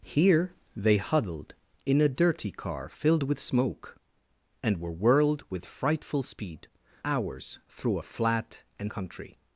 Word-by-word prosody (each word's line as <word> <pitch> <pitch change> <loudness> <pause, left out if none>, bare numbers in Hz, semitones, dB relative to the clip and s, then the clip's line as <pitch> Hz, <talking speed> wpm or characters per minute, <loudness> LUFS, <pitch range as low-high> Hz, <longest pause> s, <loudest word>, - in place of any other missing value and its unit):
Here 175 +2 +4 0.2
they 105 0 +4
huddled 95 - -1 0.3
in 140 +2 +4
a 150 - +6
dirty 145 - +1
car - - -7
filled 155 0 +2
with 140 0 -1
smoke 125 -3 0 0.7
and 105 -5 +1
were 85 0 -5
whirled 140 - +4
with 90 -2 -6
frightful 145 -1 -1
speed 90 - -7 0.4
hours 65 - -2
through - - -2
a - - -9
flat 115 0 -1
and 105 +1 -5
country. 105 -4 -8
125 Hz, 140 wpm, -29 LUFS, 100-150 Hz, 0.7 s, a